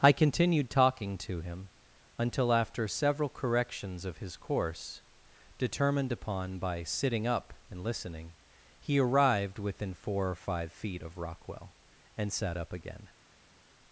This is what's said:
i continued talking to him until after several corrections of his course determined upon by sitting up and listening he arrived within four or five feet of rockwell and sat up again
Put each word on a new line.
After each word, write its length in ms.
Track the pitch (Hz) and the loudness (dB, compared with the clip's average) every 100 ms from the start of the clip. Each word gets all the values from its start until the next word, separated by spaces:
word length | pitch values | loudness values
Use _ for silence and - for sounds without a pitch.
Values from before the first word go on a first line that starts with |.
i 80 | 143 | 8
continued 580 | 147 151 - 175 160 127 | 8 4 4 4 4 2
talking 440 | 135 131 - 98 95 | 4 4 2 -6 -6
to 220 | - 90 | -4 -4
him 280 | 85 85 98 - - - - - | -4 -8 -10 -18 -20 -20 -18 -2
until 340 | 120 - 120 | -2 2 4
after 360 | 117 113 - 110 | 4 2 -2 -4
several 420 | - 147 143 147 | 2 0 2 -4
corrections 760 | - 127 120 120 - 98 90 | -2 0 2 0 -6 -6 -6
of 140 | 92 85 | -6 -6
his 180 | 95 | -10
course 680 | - - 139 82 80 - - - - - - - - | -10 -2 0 0 -2 -12 -14 -18 -20 -20 -20 -20 -4
determined 520 | 123 - 143 143 135 | -4 2 2 2 0
upon 460 | 120 - 95 92 92 | -4 -4 -4 -4 -4
by 260 | 92 87 | -4 -4
sitting 440 | 87 - 135 113 113 | -4 -2 0 0 0
up 260 | 120 - - - | -2 -4 -18 -12
and 140 | 90 | -6
listening 480 | 98 120 90 82 82 - - - - - | -4 -4 -8 -10 -12 -16 -20 -20 -20 -12
he 180 | - 139 | 0 2
arrived 600 | 127 135 139 107 98 95 | 4 6 4 4 0 -2
within 340 | 101 - 101 | -4 -4 -6
four 340 | 90 - 98 95 | -6 -2 0 0
or 80 | |
five 360 | 90 - 87 85 | -2 -2 -2 -4
feet 320 | - 107 90 | -6 -6 -6
of 160 | 82 87 | -8 -8
rockwell 560 | 82 82 - - 90 - - - - - | -8 -8 -10 -12 -12 -18 -20 -20 -14 -4
and 140 | 104 | -4
sat 260 | - 95 85 | -2 -2 -2
up 160 | 85 | -4
again 360 | 92 85 - 101 - - - - - _ _ - | -6 -8 -12 -16 -20 -20 -20 -20 -20 _ _ -20